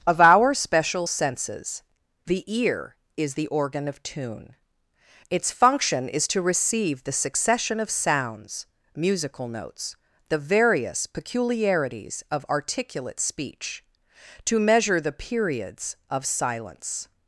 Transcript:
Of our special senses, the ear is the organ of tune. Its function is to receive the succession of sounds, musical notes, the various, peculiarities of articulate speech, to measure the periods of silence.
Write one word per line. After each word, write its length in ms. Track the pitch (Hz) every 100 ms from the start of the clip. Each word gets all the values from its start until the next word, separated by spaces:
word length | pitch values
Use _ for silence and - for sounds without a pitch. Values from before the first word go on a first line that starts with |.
| -
Of 120 | 165
our 360 | 170 190 254
special 520 | 277 - 160 151 185
senses, 760 | 170 - 147 127 - 104 - - _ _ _ _
the 200 | - 185 -
ear 480 | 220 226 101 67 _ _ -
is 180 | 151
the 120 | 139 151
organ 420 | 151 143 143 143
of 120 | -
tune. 540 | - 151 123 110 - - _ _ _ _ _ - _
Its 220 | 180 -
function 560 | - 247 277 - 135 131
is 180 | - -
to 120 | 202
receive 640 | 175 180 - 226 196 135
the 80 | -
succession 720 | - 135 - - 240 - 220
of 100 | 214
sounds, 760 | - 175 143 123 107 104 - - _ _
musical 540 | - 175 190 147 - 123
notes, 480 | 113 78 - - - _ _ _
the 80 | 156
various, 680 | 143 202 233 170 107 -
peculiarities 1160 | - - - 240 240 233 208 175 131 117 - - -
of 140 | 147 -
articulate 680 | 147 - - 170 156 123 -
speech, 640 | - - 135 - - - _ _ _ - - -
to 120 | - 226
measure 440 | 214 226 208 175
the 100 | 151
periods 880 | - - 233 196 127 92 104 - - _
of 160 | 135
silence. 840 | 131 - 131 117 104 71 - - - _